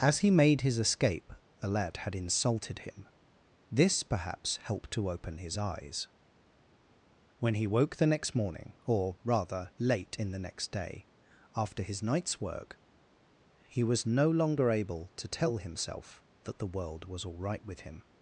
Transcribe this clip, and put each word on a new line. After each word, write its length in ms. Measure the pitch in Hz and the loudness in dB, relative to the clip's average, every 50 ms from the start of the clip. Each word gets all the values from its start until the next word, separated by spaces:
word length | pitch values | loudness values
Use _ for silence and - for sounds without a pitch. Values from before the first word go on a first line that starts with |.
As 180 | 131 143 151 - | 6 4 4 6
he 120 | - 202 | 6 6
made 300 | 190 165 147 151 151 - | 8 8 8 8 6 6
his 180 | 123 135 120 113 | 4 2 2 2
escape 520 | 107 - - - 139 110 85 - _ - - - _ _ _ _ | 2 0 2 4 2 2 2 0 _ -12 -20 -20 _ _ _ _
the 80 | - | -2
lad 300 | 101 98 107 95 82 - | 0 0 0 0 -2 -4
had 180 | - - 104 92 | -6 -6 -6 -4
insulted 640 | 95 90 87 - - - 123 117 110 - - 98 - | -4 -4 -2 -2 0 2 2 0 0 -2 -8 -10 -10
him. 280 | - - - - 98 - _ _ _ _ _ _ _ _ _ _ _ _ | -10 -14 -14 -14 -20 -20 _ _ _ _ _ _ _ _ _ _ _ _
This, 320 | 110 117 165 196 - - | 4 4 6 6 4 0
perhaps, 560 | - _ 127 95 85 90 - - - - - | -2 _ -2 -2 -2 -6 -8 -6 -6 -6 -6
helped 320 | - - - 107 95 - - | -6 -4 -4 -4 -4 -4 -6
to 200 | - 117 101 92 | -4 -2 -2 -2
open 260 | 87 87 - 92 80 | -4 -4 -8 -10 -10
his 220 | 82 90 82 95 104 | -8 -8 -6 -4 -4
eyes. 480 | 104 98 82 - 69 71 - - - - _ _ _ _ _ _ _ _ _ _ _ _ _ _ _ _ _ _ _ _ _ _ _ _ _ | -2 -4 -4 -6 -10 -10 -8 -10 -10 -10 _ _ _ _ _ _ _ _ _ _ _ _ _ _ _ _ _ _ _ _ _ _ _ _ _
When 160 | _ 120 117 110 | _ 0 0 2
he 140 | 104 110 | 2 0
woke 300 | 98 101 117 147 151 - | 2 4 4 4 2 2
the 100 | - 165 | 2 4
next 260 | 156 156 - - - - | 4 4 2 -2 -2 0
morning, 400 | 123 107 92 78 76 - - - - _ | 0 0 0 -4 -8 -14 -16 -18 -10 _
or 300 | - 117 101 92 95 90 - - | 0 0 2 2 -2 -4 -6 -2
rather 480 | 117 120 110 90 - 98 92 90 - _ | 0 0 0 0 -2 -6 -6 -6 -8 _
late 400 | - 120 127 123 98 92 - - | -2 0 2 2 0 -2 -8 -6
in 140 | - 107 95 | -4 -4 -4
the 80 | 92 95 | -4 -6
next 320 | 92 87 - - - - | -6 -8 -8 -10 -10 -6
day, 380 | - 101 85 - - - - _ _ _ _ _ - - - - - | -4 -6 -6 -6 -8 -12 -16 _ _ _ _ _ -20 -20 -20 -8 -4
after 260 | 117 107 - - - | -4 -4 -2 -2 -6
his 180 | 95 - 101 98 | -6 -4 -4 -4
night's 400 | 110 110 131 175 180 - - - | -2 0 0 0 0 -4 -6 -4
work, 380 | 110 87 82 - - _ - _ _ _ _ _ _ _ _ _ _ _ _ _ _ _ _ _ _ - | -6 -6 -6 -8 -10 _ -18 _ _ _ _ _ _ _ _ _ _ _ _ _ _ _ _ _ _ -4
he 140 | - 123 117 | 0 0 2
was 240 | 110 120 113 - | 2 2 2 2
no 240 | 113 117 135 147 160 | 2 4 4 4 4
longer 400 | 165 165 160 156 151 139 131 120 | 4 4 2 2 2 4 4 4
able 400 | 110 107 104 95 87 80 85 - _ | 4 2 0 -2 -4 -8 -8 -10 _
to 100 | - - | -12 -10
tell 300 | 104 - - 160 123 117 | -8 -2 0 0 0 0
himself 680 | 101 87 85 80 - - - - - - - - - _ _ _ _ _ | -2 -6 -8 -6 -6 -6 -6 -8 -10 -12 -14 -20 -20 _ _ _ _ _
that 120 | - - | -10 -6
the 160 | _ 110 95 85 | _ -6 -4 -4
world 320 | 95 87 80 78 80 - | -4 -4 -4 -8 -10 -10
was 180 | 92 92 87 - | -10 -10 -8 -8
all 140 | 92 85 | -8 -8
right 260 | 87 92 101 107 - - | -6 -4 -4 -4 -6 -8
with 180 | 104 87 - | -12 -12 -12
him. 260 | - - 78 78 - _ _ _ | -12 -14 -14 -14 -18 _ _ _